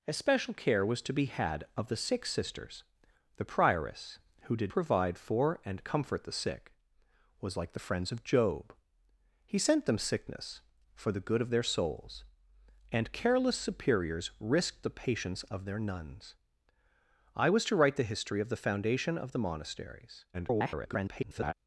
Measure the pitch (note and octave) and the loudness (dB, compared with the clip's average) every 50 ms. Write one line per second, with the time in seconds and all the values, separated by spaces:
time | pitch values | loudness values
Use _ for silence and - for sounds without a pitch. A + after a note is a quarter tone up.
0 | _ - D#3+ - - - C#4 B3 - - A3 - - C#3+ A#2 G2 G2 G#2 A#2+ - | _ -4 -4 0 4 4 4 4 2 -4 -8 0 2 4 4 6 4 2 2 0
1 | - - C3+ C#3+ C#3+ C3 - - A2 E2 D#2 D2+ - - _ - A2+ - A#2 - | -2 -2 0 0 0 0 0 0 0 0 0 -2 -6 -6 _ -4 -2 -2 -4 -4
2 | - - B3+ A#3+ - - - - - - - - - - - - - _ _ _ | 0 -2 -2 -2 -2 -4 -2 -2 -4 -4 -6 -10 -12 -12 -14 -18 -18 _ _ _
3 | _ _ _ _ _ _ _ - G#2 - - - F3 C#3 F#2+ E2 D2 G#1+ - - | _ _ _ _ _ _ _ -8 -8 -2 4 6 6 6 6 4 0 -4 -6 -10
4 | - - - - _ _ _ - - - A#2+ A2+ G#2+ F#2+ - F#3+ F3 - A#2 F#2 | -16 -16 -16 -18 _ _ _ -20 -4 -2 0 0 0 0 0 -2 2 4 4 4
5 | F#2 F2+ F2 - - - A2 A#2 C#3 D#3 F3 - - G2 F#2+ F#2+ - - - D3+ | 4 2 0 -4 -4 -2 0 2 2 2 0 -4 -6 -6 -8 -6 -4 -2 0 0
6 | C#3+ - - - - - - - - G#2 - - - - _ _ _ _ _ _ | 0 0 -4 -4 -4 -6 -8 -4 -2 -4 -4 -4 -12 -20 _ _ _ _ _ _
7 | _ _ _ _ _ _ _ _ - G2+ - F#2 E2+ - - - - - G2 F2+ | _ _ _ _ _ _ _ _ -8 -4 -4 -4 -6 -4 -8 -10 -4 -2 -2 -2
8 | F2+ - A#2+ A#2 _ - - B2+ A#2 G2+ D#2 C#2+ - - - _ _ _ _ _ | -2 -4 -6 -8 _ 4 4 6 6 4 2 -2 -6 -14 -20 _ _ _ _ _
9 | _ _ _ _ _ _ _ _ _ _ - G3 - - D#4 D4+ - - A2+ G#2 | _ _ _ _ _ _ _ _ _ _ -2 0 4 4 4 4 4 2 0 0
10 | - - A#2+ G#2+ - - - - - - - - _ _ _ _ _ _ _ - | 0 -2 -2 -2 -2 -8 -12 -12 -12 -12 -14 -16 _ _ _ _ _ _ _ -4
11 | - A2 F#2+ G2 F2+ - A2 A#2 B2 B2 A#2+ A2+ F#2+ - - - F2+ D#2 A#1+ - | -4 -2 -2 -2 -2 0 0 0 0 2 0 0 0 0 0 0 0 0 -2 -6
12 | - - - - - - - _ _ _ - - - - - - - - - A2+ | -10 -16 -16 -16 -18 -20 -20 _ _ _ -20 -20 -20 -20 -20 -20 -10 -2 -2 -2
13 | A2+ - - - - A#3 B3+ B3+ B3+ B3+ - - - - F#3+ - - - A#2+ F#2+ | -2 -2 -6 0 2 4 4 4 4 2 0 0 -4 -6 -6 0 2 4 4 4
14 | F2 D#2+ D#2+ E2 - - - - G#2+ G#2+ C3+ E3+ - - - - - A2+ - - | 2 0 -2 -4 -6 -8 -10 -8 -2 2 2 2 2 0 -6 -4 -6 -6 -6 -4
15 | - C3 A2+ - - F#2 F#2 - - - - F#2 F#2+ G2+ G2 A2 A2 G2+ F#2 F2+ | -2 -2 -2 -2 -2 -6 -6 -6 -8 -8 -8 -8 -6 -6 -6 -4 -4 -4 -4 -6
16 | D#2+ C#2+ C2+ G2+ - - - _ _ _ _ _ _ _ _ _ _ _ _ _ | -8 -12 -14 -14 -16 -20 -20 _ _ _ _ _ _ _ _ _ _ _ _ _
17 | _ _ _ _ _ _ _ - A#2+ D#3 F#3+ A#3 - - A#3 F3 D3 C#3 C#3 - | _ _ _ _ _ _ _ 2 4 4 4 4 2 2 4 6 6 6 6 2
18 | B2 G2 A2 - - - G2+ G2+ G#2+ A#2 A2+ - - - G2+ G2+ G2 A2 B2 B2+ | 0 0 -2 -6 -4 -2 -2 -2 0 -2 -4 -2 0 0 0 2 2 0 0 0
19 | - E3+ E3 - - C3 - B2+ A2 F2+ D#2+ D2+ D2+ - - - - - - - | 0 -2 -2 -4 -6 -4 -4 -2 -2 -2 -2 -4 -6 -8 -10 -10 -10 -12 -14 -18
20 | - - - - - _ - F2+ F2+ - F#2+ G#2 A2 - - D2 A1 - - G2 | -18 -20 -20 -20 -20 _ -8 -6 -2 0 2 2 2 0 -2 -6 -6 -2 -2 -2
21 | G2 G2 - - - - - - - D2+ - _ _ | -2 -2 -4 -6 -8 -6 -4 -6 -4 -4 -6 _ _